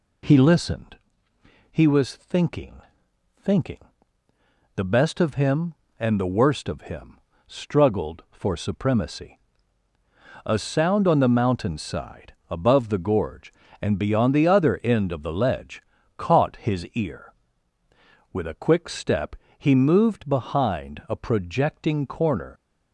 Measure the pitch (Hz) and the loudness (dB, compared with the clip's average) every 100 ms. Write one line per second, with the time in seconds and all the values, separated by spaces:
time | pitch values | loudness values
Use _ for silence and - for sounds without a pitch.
0 | _ _ - 143 135 170 - 60 - - | _ _ 4 6 6 4 0 -10 -12 -20
1 | _ _ _ _ _ _ _ - 160 143 | _ _ _ _ _ _ _ 2 4 4
2 | 127 - _ 180 170 - - - _ _ | 0 -8 _ -2 -2 -4 -14 -20 _ _
3 | _ _ _ _ - 196 - - _ _ | _ _ _ _ 0 0 -2 -12 _ _
4 | _ _ _ _ _ _ _ - 92 117 | _ _ _ _ _ _ _ -6 0 0
5 | 160 - 170 131 139 143 170 - _ _ | 0 0 -2 0 0 0 -4 -10 _ _
6 | 113 104 92 95 139 135 - 80 - 78 | -2 0 0 2 2 2 -6 -10 -10 -14
7 | - - _ _ _ - - 143 143 98 | -14 -20 _ _ _ -20 -4 2 2 2
8 | 78 82 _ _ 104 87 - 85 135 120 | -8 -10 _ _ -6 -4 -8 -4 -2 -2
9 | 73 - - _ _ _ _ _ _ _ | -2 -10 -18 _ _ _ _ _ _ _
10 | _ _ - - - 107 - - 165 208 | _ _ -20 -14 -4 -4 -2 -2 0 2
11 | 185 147 127 120 123 123 104 78 - 80 | 2 4 4 4 2 0 -4 -8 -8 -8
12 | 65 - - _ _ 85 90 135 113 104 | -8 -18 -20 _ _ 0 4 2 2 -4
13 | 87 107 71 62 - _ _ - 101 98 | 0 0 -2 -8 -20 _ _ -8 -4 -2
14 | 104 107 123 147 160 202 156 98 113 113 | 0 2 2 2 4 4 2 0 0 0
15 | 95 82 78 85 127 82 - - _ _ | 0 -4 -6 -2 -2 -2 -8 -20 _ _
16 | _ - - 170 95 - - 92 87 120 | _ -14 2 2 2 -4 -4 -4 -4 -6
17 | 92 64 - _ _ _ _ _ _ _ | -6 -8 -20 _ _ _ _ _ _ _
18 | _ _ _ 95 82 80 - 165 - - | _ _ _ -8 -8 -6 0 0 0 -10
19 | - 92 73 - _ _ 143 131 135 185 | -4 -4 -4 -14 _ _ 2 4 4 4
20 | 226 202 139 135 - 143 120 85 69 76 | 2 -2 -4 -4 -2 -2 -2 -4 -8 -16
21 | - 107 - 110 87 120 151 _ 170 151 | -10 -10 -2 -4 -2 -4 -4 _ -4 -2
22 | 139 - 160 113 65 - _ _ _ | -4 -2 -2 -2 -6 -18 _ _ _